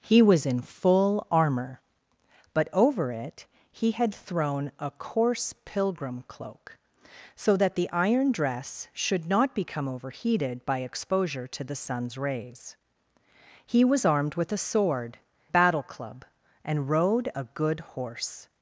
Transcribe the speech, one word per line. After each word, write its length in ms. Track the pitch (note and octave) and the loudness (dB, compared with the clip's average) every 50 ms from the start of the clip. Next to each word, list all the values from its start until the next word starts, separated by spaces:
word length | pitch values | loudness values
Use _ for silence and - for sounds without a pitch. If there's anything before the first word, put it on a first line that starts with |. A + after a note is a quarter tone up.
He 200 | _ - A3 A#3 | _ 6 8 8
was 240 | A3+ G#3 F#3 D3+ - | 10 8 6 6 4
in 160 | C#3 B2 B2 | 0 -2 -2
full 640 | A#2 - - - - F#3 F#3 F#3+ G3 G3+ G3+ G#3 - _ | -4 -6 -14 0 2 4 4 4 4 2 0 -2 -2 _
armor, 480 | E3+ D#3+ D#3+ D3 C3+ B2 B2+ B2+ C3 - _ _ _ _ _ _ _ _ _ _ _ _ _ _ _ | 2 2 2 2 0 -2 -4 -8 -12 -18 _ _ _ _ _ _ _ _ _ _ _ _ _ _ _
but 140 | D#3 D#3 - - | -2 -2 0 2
over 380 | F#3 A3 C#4+ C#4 A3 D3 B2 | 4 4 4 2 0 -2 -2
it 340 | A#2+ A2+ A#2 D3 - - - _ _ _ _ _ | -4 -6 -8 -10 -12 -16 -20 _ _ _ _ _
he 200 | _ - A3 A3+ | _ -2 -2 -2
had 220 | G#3+ - A#3+ A3+ G3 | 0 0 -2 -2 -2
thrown 580 | - - - F3 E3+ D3+ C#3+ C#3+ C#3 C#3+ C#3+ _ - | -8 -10 -6 -2 -2 0 0 -2 -2 -4 -6 _ -8
a 120 | D3 C#3 | -8 -8
coarse 640 | _ _ - - - A3+ A3+ A#3+ A#3+ - - - - _ _ | _ _ -14 -4 0 0 2 2 0 -2 -6 -10 -10 _ _
pilgrim 600 | - - G3+ G3 G3 F3+ - D3 B2+ B2 B2 - | -6 -2 0 0 0 -2 -4 -6 -8 -8 -10 -12
cloak, 500 | - - - A#2+ A2 A2 - _ - - _ _ _ _ _ _ - - - - - _ | -14 -14 -14 -14 -14 -14 -16 _ -20 -20 _ _ _ _ _ _ -20 -20 -20 -20 -20 _
so 200 | - - A3 G3+ | -2 2 2 4
that 200 | F#3 G3 F#3 - | 4 2 2 2
the 140 | F#3 F3 - | -2 -4 -2
iron 400 | - F3 F3+ G3+ A#3+ B3+ C#4 C#4 | 0 0 2 2 2 2 2 2
dress 560 | A#3+ - D3+ C3+ B2 B2 C3 - - - - - _ | 2 2 0 -2 -2 -4 -8 -10 -14 -14 -16 -14 _
should 360 | - - - G3 F3+ D#3+ E3 | -6 -2 -2 -2 -2 0 0
not 260 | G3 G#3 B3+ C#4 _ | 2 2 2 2 _
become 320 | A3 F3 - - D#3 C#3+ | -4 -4 -4 -4 -4 -4
overheated 800 | C3+ C3 B2+ C3 C3+ - - - A#3 A#3 G3 C#3+ B2+ B2 B2 _ | -4 -6 -8 -10 -12 -14 -4 -2 0 0 2 0 -2 -4 -6 _
by 140 | - C3+ C3 | -2 -2 -2
exposure 680 | B2+ B2 - - - _ F#3+ F#3+ F#3+ D#3+ C#3 C3+ B2 | -2 -6 -8 -12 -4 _ 0 0 0 0 -2 -6 -8
to 160 | C3 - - C#3 | -8 -8 -10 -8
the 120 | B2+ D3 | -6 -8
sun's 420 | - - - C3 B2 B2 A#2+ A#2 | -8 -6 -6 -4 -4 -4 -6 -6
rays. 580 | C3 C#3 C#3 C3+ A#2+ G#2+ B2 A#2+ - - - - _ _ _ _ _ _ _ _ _ _ _ _ _ - - - - _ | -4 -4 -4 -4 -4 -8 -10 -16 -18 -20 -20 -20 _ _ _ _ _ _ _ _ _ _ _ _ _ -20 -20 -20 -20 _
He 200 | - - A#3+ B3+ | 0 4 4 6
was 200 | B3 C#4 C4+ - | 6 4 4 4
armed 300 | F3 D3+ C#3+ D3 D3 - | 2 2 2 0 -2 -2
with 160 | E3+ E3+ - | -2 -2 -2
a 60 | G#3+ | -2
sword 600 | G3 - - - G#3+ G3+ F3+ C#3+ B2 A#2+ A#2 - - _ _ _ _ _ _ | -6 -6 -2 0 0 0 2 0 -2 -4 -8 -12 -16 _ _ _ _ _ _
battle 300 | - F3 F3+ F3+ E3 D3+ | 2 4 4 4 4 0
club, 440 | - - - - B2 A2 A#2+ B2+ - _ _ _ _ _ _ _ _ | -4 -6 -14 -14 -12 -12 -14 -16 -20 _ _ _ _ _ _ _ _
and 260 | D#3 D#3 D3 C#3 C3+ | -4 -2 -2 0 0
rode 400 | D3+ D#3+ E3+ F#3+ A3 B3 A#3+ A3 - | 2 2 2 2 2 0 -2 -4 -6
a 100 | C#3+ C3 - _ | -6 -10 -8 _
good 260 | - D#3 D3+ D#3+ D#3 | -2 -2 0 -2 -4
horse. 680 | - - - C3+ B2+ A#2 A#2 - - - - - - _ _ _ | -8 -12 -10 -8 -8 -8 -8 -10 -10 -10 -12 -16 -20 _ _ _